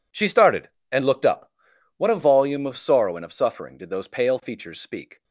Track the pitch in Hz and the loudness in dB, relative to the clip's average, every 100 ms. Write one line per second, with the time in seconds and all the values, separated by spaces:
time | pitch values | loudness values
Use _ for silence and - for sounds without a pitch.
0 | _ - 208 - 196 95 - _ _ 131 | _ -4 0 4 4 4 -8 _ _ -2
1 | 135 131 127 - _ _ _ _ _ _ | 0 2 0 0 _ _ _ _ _ _
2 | 196 208 143 135 139 143 139 127 - 135 | -2 2 4 4 2 -4 -6 -8 2 2
3 | 101 85 82 - 117 - 69 65 90 95 | 2 -4 -12 -2 -4 -4 -18 -16 -8 -8
4 | 95 - 123 131 - 113 85 78 - 98 | -8 -2 -2 -2 -6 -12 -12 -14 -12 -12
5 | - _ _ | -14 _ _